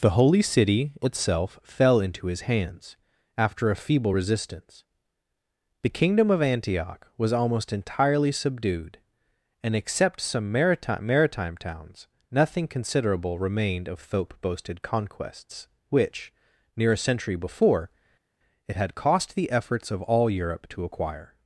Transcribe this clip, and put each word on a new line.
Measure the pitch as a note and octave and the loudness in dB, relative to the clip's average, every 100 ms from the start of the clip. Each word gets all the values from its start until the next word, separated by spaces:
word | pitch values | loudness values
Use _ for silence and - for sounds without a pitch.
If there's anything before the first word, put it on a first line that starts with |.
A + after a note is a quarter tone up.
The | A2 F#2 | 6 6
holy | C3+ G3 | 6 6
city | - - G2+ G#2 C#3+ - | 4 4 4 2 0 -4
itself | B2+ - - E2+ F2+ - | -4 -2 -2 0 -2 -8
fell | - - C3 A#2+ | -20 2 4 6
into | G2 - | 2 -4
his | F2+ F2+ | -6 -6
hands | - A2+ E2+ F2 - - _ _ _ - | -2 -2 -2 -8 -20 -20 _ _ _ -2
after | A2 - A2+ | -2 2 0
a | |
feeble | G2+ - D3 A2 | 0 0 0 2
resistance; | F#2+ F#2 G#2+ - E2 _ - _ _ _ _ _ _ _ _ _ _ | 0 0 -2 -4 -14 _ -20 _ _ _ _ _ _ _ _ _ _
the | A#2+ | -4
kingdom | - E3+ G#3 A3 | 0 2 4 4
of | F#3 | 4
Antioch | C#3+ B2 G#2 F2+ E2 F#2 _ - | 2 0 0 -2 -4 -12 _ -2
was | A2 | 0
almost | A#2+ A#2+ A#2 - | 2 2 0 -2
entirely | G#2 - - C#3 D3 D3 | -6 -6 0 2 2 0
subdued | C#3+ C#3+ B2+ A2 F2 D#2 - _ _ _ _ _ _ | 0 -4 -2 -4 -4 -8 -18 _ _ _ _ _ _
and | A2+ A2 | -4 -2
except | - - F#3+ - | -4 0 0 0
some | - B2 G#2 | -6 -4 -2
maritime | A#2 F3+ F3 - F#2+ G#2+ | 0 2 0 -2 -4 0
maritime | C3+ D#3 - E2+ E2+ | 2 2 0 -8 -8
towns, | F#2 E2 D#2+ - - _ _ | -12 -12 -16 -20 -20 _ _
nothing | B2+ D#3 - - | 0 2 0 -4
considerable | C3 A2+ C#3+ A2+ F#2 F2 F2 | -6 -2 0 0 0 -2 -4
remained | F#2+ G#2 G#2+ F2+ F2 | -2 0 -2 -4 -6
of | F2+ | -12
thope | - G2+ F2 - | -4 -4 -4 -6
boasted | F#2 F2 - E2+ | -6 -6 -8 -12
conquests, | - A2+ G#2 - - - - - - _ _ | -4 -4 -4 -10 -12 -12 -20 -20 -20 _ _
which, | C#3+ G#2+ - - _ _ _ _ - | 0 0 -4 -18 _ _ _ _ 0
near | A2+ | 2
a | A2 - | 2 0
century | B2 - F2+ | -2 -2 -4
before, | F2 - A3 F#2 - _ _ _ _ _ _ _ - | -6 2 4 4 -2 _ _ _ _ _ _ _ -8
it | F#2+ | -4
had | F#2+ | -4
cost | - C#3+ F3+ - | 0 0 0 0
the | - F3+ | -6 -2
efforts | A#2+ - A#2+ - | -2 -2 -6 -4
of | F#2+ | -8
all | F#2 A#2 A#2 | 0 2 2
Europe | F#2+ E2+ E2 - | 0 -2 -6 -10
to | - | -8
acquire. | F2 - D#2+ D#2 E2 _ | -8 -4 -6 -6 -16 _